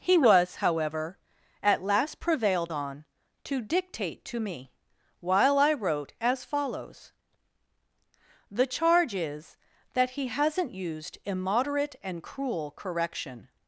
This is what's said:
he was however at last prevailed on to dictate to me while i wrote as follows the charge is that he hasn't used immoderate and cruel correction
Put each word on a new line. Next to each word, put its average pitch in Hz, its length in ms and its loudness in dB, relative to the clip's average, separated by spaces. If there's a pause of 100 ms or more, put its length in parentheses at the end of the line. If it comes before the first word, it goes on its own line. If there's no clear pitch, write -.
he 370 140 6
was 202 380 6
however 160 640 -2 (420)
at 180 220 2
last 208 360 0
prevailed 196 540 0
on 143 340 -4 (380)
to 269 180 -4
dictate 220 680 -4
to 240 120 -6
me 170 320 -6 (480)
while 220 400 2
i 302 140 4
wrote 175 480 -2
as 254 240 0
follows 220 680 -6 (1400)
the 233 180 0
charge 330 460 2
is 151 440 -6 (380)
that 254 160 2
he 269 180 -4
hasn't 294 420 0
used 165 540 -8
immoderate 240 760 -2
and 175 220 -8
cruel 180 480 -4
correction 165 760 -6 (180)